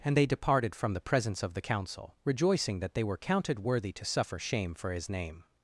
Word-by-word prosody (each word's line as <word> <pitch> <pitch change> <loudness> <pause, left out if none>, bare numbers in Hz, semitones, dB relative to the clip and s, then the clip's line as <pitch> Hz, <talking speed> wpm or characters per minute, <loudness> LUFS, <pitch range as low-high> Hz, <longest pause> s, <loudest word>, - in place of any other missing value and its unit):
And 145 0 +3
they 145 - +9
departed 135 -3 +3
from 105 - -1
the 90 - -4
presence 115 -8 +1
of 90 - -3
the 95 - -5
council, 100 -3 -4
rejoicing 140 - +3
that 95 +1 -5
they 115 - +1
were 100 -4 -2
counted 180 - 0
worthy 115 -2 0
to - - -11
suffer - - 0
shame 90 -5 -2
for 90 +2 -5
his 85 +1 -6
name. 85 -3 -6
110 Hz, 225 wpm, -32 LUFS, 95-140 Hz, -, they